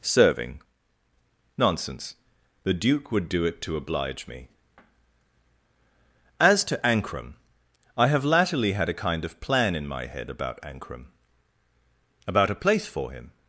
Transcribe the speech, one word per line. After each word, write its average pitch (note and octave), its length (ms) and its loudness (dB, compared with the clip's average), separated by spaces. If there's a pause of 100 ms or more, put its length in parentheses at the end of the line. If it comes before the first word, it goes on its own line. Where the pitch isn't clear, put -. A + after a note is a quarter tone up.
"Serving? C2+ 600 4 (960)
Nonsense! - 580 0 (480)
The F#2+ 100 2
duke C3 380 0
would F#2+ 180 -2
do E2+ 160 0
it E2 160 -2
to D#2+ 160 -4
oblige C#2 500 -6
me. B1+ 200 -16 (1900)
As G3 260 6
to - 200 -4
Ancram, E2+ 480 -2 (640)
I A#2+ 100 6
have C#3+ 160 2
latterly D3+ 480 2
had F#2+ 160 0
a E2+ 120 -4
kind E2 260 -2
of - 160 -12
plan A#2+ 340 0
in D2 120 -6
my B1+ 180 -6
head B1+ 240 -10
about B1+ 320 -8
Ancram." C2 460 -14 (1160)
"About G2 240 2
a G#2 60 -2
place G#3 300 0
for C2 260 -6
him?" C2 200 -16 (160)